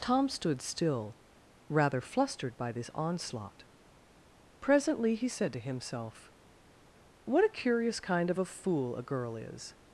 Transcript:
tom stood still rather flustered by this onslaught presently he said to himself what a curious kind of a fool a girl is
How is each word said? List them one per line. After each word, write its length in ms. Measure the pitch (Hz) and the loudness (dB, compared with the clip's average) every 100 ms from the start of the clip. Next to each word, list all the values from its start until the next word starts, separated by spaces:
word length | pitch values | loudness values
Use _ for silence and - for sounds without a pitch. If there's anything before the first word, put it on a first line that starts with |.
tom 280 | - 262 277 | 2 2 2
stood 340 | - 175 131 | 0 0 0
still 560 | - - 165 127 107 - - - - - - | -4 -2 0 0 -4 -12 -20 -20 -20 -20 0
rather 320 | 151 143 131 | 2 4 2
flustered 560 | - - 277 - 131 - | -2 0 0 0 -8 -4
by 140 | 120 | -6
this 180 | 117 117 | -4 -6
onslaught 680 | - 160 175 - 120 98 - - - - - - - - - - - | -4 -2 -2 -4 -8 -8 -14 -20 -20 -20 -20 -20 -20 -20 -20 -20 -6
presently 540 | - 285 285 269 226 | 4 4 4 2 2
he 140 | 226 247 | 2 -2
said 260 | - 180 | -2 -2
to 60 | 120 | -2
himself 760 | 123 131 - 123 113 - - - - - - - - - - - | -6 -6 -6 -8 -8 -12 -20 -20 -20 -20 -20 -20 -20 -20 -20 -14
what 200 | - 285 | 2 4
a 40 | 427 | 4
curious 500 | - 254 233 233 - | 2 2 4 2 -2
kind 320 | - 175 175 | 0 2 2
of 80 | 180 | 0
a 80 | 185 | -2
fool 500 | - 190 160 123 120 | -2 0 2 0 -4
a 60 | |
girl 340 | 123 135 120 113 | -4 -2 -2 -6
is 380 | - - - - - | -8 -10 -14 -16 -20